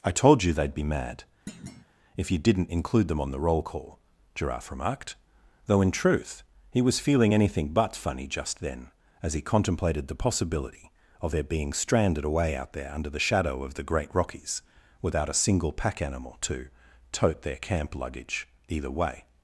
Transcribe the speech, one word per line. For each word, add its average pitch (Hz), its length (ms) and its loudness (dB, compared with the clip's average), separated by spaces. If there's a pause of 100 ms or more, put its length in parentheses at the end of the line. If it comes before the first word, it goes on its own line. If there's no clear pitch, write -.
I 90 80 0
told 131 320 6
you 90 80 2
they'd 73 220 0
be 76 100 -4
mad, 67 420 -4 (920)
if - 160 -2
you 87 60 2
didn't 92 300 4
include 85 380 2
them 78 140 -2
on 67 100 -4
the 67 80 -6
roll 80 240 2
call," - 380 -12 (340)
Giraffe 64 380 -6
remarked; 78 420 -6 (520)
though 101 140 6
in 95 120 6
truth, - 500 0 (260)
he 123 120 2
was 123 180 4
feeling 120 340 6
anything 95 440 2
but 110 200 2
funny 67 320 -6
just - 340 0
then, 64 280 -8 (320)
as 76 140 -2
he 76 80 -2
contemplated 82 640 2
the - 80 -8
possibility 80 760 -2 (300)
of 78 120 -2
their 76 120 0
being 73 300 -2
stranded 95 500 2
away 78 320 0
out 65 180 -8
there 71 220 -8
under 76 140 -6
the 73 160 -4
shadow 73 400 0
of 69 100 -12
the 73 80 -8
great 76 320 -2
Rockies, - 480 -4 (400)
without 76 260 -2
a 76 120 -2
single 82 320 2
pack - 280 -4
animal 65 420 -8
to 64 260 -6 (420)
"tote" - 320 0
their 67 140 -6
camp 78 360 -6
luggage 64 540 -8 (220)
either 69 240 -4
way. 73 320 -4 (180)